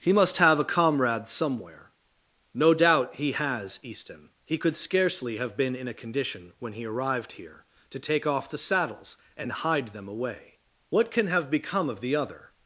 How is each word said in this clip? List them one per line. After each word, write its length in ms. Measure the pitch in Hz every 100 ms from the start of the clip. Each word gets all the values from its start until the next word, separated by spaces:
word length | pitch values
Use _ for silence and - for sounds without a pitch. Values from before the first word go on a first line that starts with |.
"He 100 | 175
must 240 | 202 180 -
have 220 | 170 151
a 60 |
comrade 600 | 147 - 165 147 123 113 107
somewhere." 640 | - 156 120 87 78 - _ _ _ _ _ _
"No 180 | 120 160
doubt 440 | 160 170 156 123 -
he 160 | 147
has, 460 | 120 147 120 98 -
Easton; 480 | 123 107 - 80 76 _
he 140 | - 156
could 180 | 170
scarcely 640 | - - 185 185 - 123 110
have 180 | 123
been 200 | 104 131
in 120 | 127 127
a 60 |
condition 600 | 113 113 127 131 - 87 _
when 160 | 117
he 120 | 104
arrived 480 | 113 113 135 127 110
here 320 | - 82 - _ _ _
to 80 | 135
take 260 | - 151
off 240 | 151 139 -
the 80 | 151
saddles 580 | - 190 147 104 - - _ -
and 140 | 110
hide 380 | - 160 156 117
them 180 | 104 98
away. 500 | 110 123 98 - _ _ _ _
What 220 | 196 226
can 160 | 233 202
have 240 | 175 139
become 360 | 147 - 190 156
of 140 | 101
the 140 | 123
other?" 360 | 147 127 80 - _